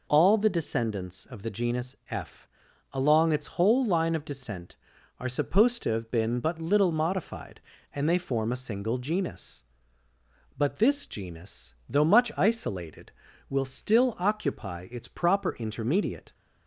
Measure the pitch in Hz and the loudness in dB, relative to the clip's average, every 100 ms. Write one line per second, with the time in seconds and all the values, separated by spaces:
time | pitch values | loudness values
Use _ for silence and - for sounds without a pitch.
0 | _ 151 180 214 208 175 - 135 113 101 | _ 4 6 4 2 0 -2 -2 -2 -2
1 | 92 - - 113 107 101 120 123 123 - | -6 -10 -10 -8 -6 -2 -2 -2 -4 -12
2 | _ 107 - - _ _ _ _ _ 135 | _ -6 -6 -16 _ _ _ _ _ -2
3 | 139 156 165 151 - - 190 254 240 165 | 4 4 4 0 -2 0 4 4 2 2
4 | 165 160 151 135 - 92 90 - _ _ | 2 -2 -4 -8 -6 -8 -8 -20 _ _
5 | _ _ 127 135 135 190 240 - 127 113 | _ _ -4 -2 2 6 6 4 -2 -2
6 | 117 120 110 120 156 160 160 208 185 156 | 0 0 0 0 -2 -4 0 2 2 2
7 | 165 196 - - - - - - _ 143 | 0 -2 -6 -12 -12 -16 -20 -20 _ -2
8 | 147 180 - 117 110 123 - 98 101 127 | 0 0 0 -2 0 -2 -4 -4 -2 -2
9 | 127 180 165 90 - - _ _ _ _ | -2 -2 -2 -8 -12 -14 _ _ _ _
10 | _ _ _ _ _ - 131 127 135 285 | _ _ _ _ _ -2 -2 2 2 2
11 | - - 92 82 90 - - _ - 135 | -6 -8 -8 -8 -12 -14 -14 _ -4 0
12 | 156 214 233 - 185 233 123 95 82 - | 6 4 4 0 0 0 -4 -6 -8 -12
13 | - _ - - _ 135 131 - - 226 | -20 _ -20 -20 _ -4 -2 -6 2 4
14 | 254 - 185 214 147 - 101 87 95 120 | 4 0 -2 0 -4 -4 -8 -8 -8 -10
15 | - - 175 196 170 - 110 113 110 180 | -10 -2 0 2 -2 -4 -6 -4 0 0
16 | 151 85 - _ _ _ | 0 -6 -12 _ _ _